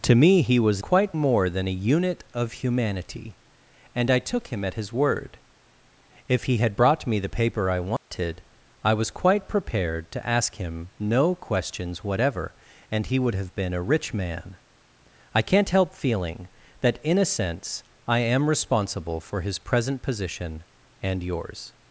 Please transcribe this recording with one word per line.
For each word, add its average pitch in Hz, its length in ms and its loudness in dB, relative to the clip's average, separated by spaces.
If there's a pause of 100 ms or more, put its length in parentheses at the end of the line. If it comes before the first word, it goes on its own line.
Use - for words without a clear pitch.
To 123 120 6
me 170 260 8
he 123 180 4
was 104 240 2
quite 190 380 2
more 123 340 2
than 92 180 -2
a 92 120 -2
unit 165 520 0
of 120 200 -4
humanity, 113 840 -4 (580)
and 123 160 0
I 127 80 4
took 233 300 -4
him 101 160 -4
at 95 100 -2
his 107 180 -6
word. 123 460 0 (920)
If 127 160 2
he 123 140 2
had 107 180 2
brought 135 300 4
me 110 140 0
the 95 80 -4
paper 110 420 0
I 92 100 0
wanted, 87 600 -6 (440)
I 110 100 4
was 110 160 0
quite 196 380 0
prepared 85 640 -2
to - 140 -6
ask 117 300 0
him 82 320 -6 (100)
no 123 360 2
questions - 680 -4
whatever, 101 520 -2 (360)
and 107 160 -2
he 123 120 0
would 123 160 2
have 95 200 -6
been 92 200 -2
a 90 80 -2
rich 131 320 -2
man. 92 420 -4 (800)
I 113 80 2
can't 196 260 2
help 185 260 2
feeling 92 540 -2 (320)
that 120 240 2
in 170 140 4
a 202 80 4
sense - 560 -4 (260)
I 120 120 2
am 123 280 2
responsible 95 720 -2
for - 220 -6
his 98 160 -4
present 123 440 -2
position 87 640 -6 (380)
and 95 200 -2
yours." - 520 -6 (160)